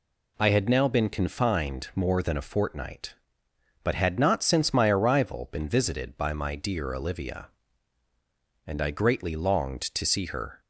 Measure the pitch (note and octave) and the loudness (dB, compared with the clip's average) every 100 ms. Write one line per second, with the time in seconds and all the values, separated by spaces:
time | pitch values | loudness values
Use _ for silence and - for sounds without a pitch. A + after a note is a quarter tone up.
0 | _ _ _ - G#2+ G#2 G2 B2+ C3+ A#2 | _ _ _ 0 4 4 4 2 4 2
1 | A2 - F2 - A#2+ F#2 D2 C2 - - | 0 0 -2 2 2 2 0 -6 -6 -2
2 | F#2 F#2 E2+ D2+ - G#2 G#2 D2 C2+ - | 2 2 0 -2 -2 -2 -2 -4 -10 -12
3 | - - _ _ _ _ _ _ - D#2 | -16 -18 _ _ _ _ _ _ -4 2
4 | F#2 F2+ D3+ A3 - E3 D3+ C3 G#2+ G2 | 0 2 2 2 2 2 4 4 4 4
5 | A2+ C#3 B2+ A#1+ B1 - D2+ A#2+ A#2+ D2 | 4 2 0 -4 -6 -6 0 0 0 -4
6 | B1+ - D2 D2+ D2 D2 G2+ F2 C2+ C2 | -8 -4 -4 -2 -4 -4 -4 -4 -4 -4
7 | D#2 E2+ B1+ - - _ _ _ _ _ | -4 -4 -8 -10 -14 _ _ _ _ _
8 | _ _ _ _ _ _ - D2 D2 D2+ | _ _ _ _ _ _ -8 -4 -4 2
9 | A2 C3 F2+ D#2 F#2 F#2+ C2+ C2+ - - | 2 2 -4 -2 0 0 0 -6 -6 -4
10 | - - F#2 B1+ G#1+ - | -2 -2 -2 -6 -8 -12